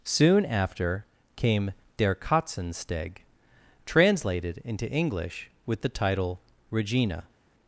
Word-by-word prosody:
Soon 185 Hz, +7 st, +6 dB
after 95 Hz, -1 st, -2 dB, 0.3 s
came 105 Hz, -5 st, +1 dB, 0.2 s
Der 100 Hz, -4 st, +3 dB
Katzensteg, 90 Hz, -, -2 dB, 0.7 s
translated 105 Hz, -, +3 dB
into 115 Hz, -1 st, -5 dB
English 135 Hz, -, -3 dB, 0.2 s
with 115 Hz, -, -2 dB
the 135 Hz, -, -1 dB
title, 95 Hz, -6 st, -1 dB, 0.3 s
Regina. 110 Hz, -3 st, 0 dB
100 Hz, 95 wpm, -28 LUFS, 90-130 Hz, 0.7 s, Soon